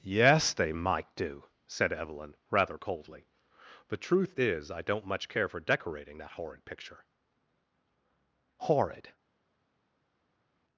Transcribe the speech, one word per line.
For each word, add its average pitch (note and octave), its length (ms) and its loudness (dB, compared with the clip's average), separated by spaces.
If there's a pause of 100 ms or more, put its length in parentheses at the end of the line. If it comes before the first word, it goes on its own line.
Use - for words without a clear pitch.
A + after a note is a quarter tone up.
"Yes, A#2+ 500 6
they D#2+ 200 2
might E2 420 -2
do," C#2+ 280 -6 (240)
said F2 260 0
Evelyn, D2+ 420 -8 (140)
rather F2+ 300 2
coldly. D#2+ 480 -8 (640)
"The G#2+ 80 -4
truth - 420 0
is F2 320 0
I E2+ 100 -6
don't G2+ 240 -2
much F#2+ 240 -2
care G#2 180 0
for F2 120 -8
decorating D2+ 580 -2
that D2+ 140 -12
horrid D#2 340 -12
picture." - 400 -14 (1500)
"Horrid - 540 0 (1700)